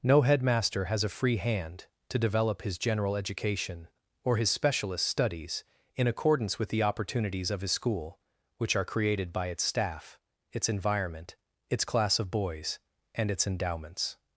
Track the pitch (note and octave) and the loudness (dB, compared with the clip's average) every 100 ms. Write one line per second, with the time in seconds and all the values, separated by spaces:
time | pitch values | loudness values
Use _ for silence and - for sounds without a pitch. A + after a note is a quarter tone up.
0 | B2+ C#3+ B2+ C#3+ B2+ A#2 - G2 F2+ G#2+ | 8 6 6 4 4 2 2 -2 0 0
1 | G#2+ - B2+ A2+ G#2+ G#2 E2 E2+ - _ | 0 0 0 2 0 -2 -4 -10 -16 _
2 | _ A#2+ A2+ A2 A2+ G2+ G#2+ F2+ A#2 G#2+ | _ 0 2 2 0 0 -4 -2 0 2
3 | G2+ G2+ G2 G2+ G#2+ G2+ - F2 E2+ _ | 0 0 -4 -2 -2 -2 -4 -8 -14 _
4 | _ _ C3 A2+ A2 - D3 - G2+ F2+ | _ _ 0 2 2 2 0 0 -2 -2
5 | - - A#2+ E2+ D2+ - _ _ _ - | -2 0 0 -2 -8 -10 _ _ _ 0
6 | B2 - D#3 D3 G#2+ - G#2+ A2 G#2 - | 0 2 2 4 2 -2 0 2 2 0
7 | G#2 B2 G#2+ F#2 F2+ G2 G2 - B2 G2 | -2 -2 -2 -2 -2 -2 -2 -2 0 -2
8 | D#2 - _ _ _ _ A2+ G2+ F#2 A2+ | -4 -12 _ _ _ _ 0 0 0 0
9 | G#2+ G2+ F2+ F#2 F2+ E2+ - A#2+ G2 D#2+ | 2 2 0 -2 -4 -2 -2 0 -2 -4
10 | - - _ _ _ A#2 - G#2 G2+ G#2 | -14 -20 _ _ _ -4 -2 0 0 0
11 | F2+ D#2+ E2+ - _ _ _ A2+ - A#2+ | -2 -6 -12 -18 _ _ _ -2 2 2
12 | G#2+ - F#2+ G#2+ F#2+ D#2+ - - _ _ | 2 0 0 0 -2 -4 -8 -10 _ _
13 | _ - G#2 G2 - F#2 F2+ E2 D#2 - | _ -2 0 0 -2 0 -2 -2 -6 -8
14 | - - _ | -8 -8 _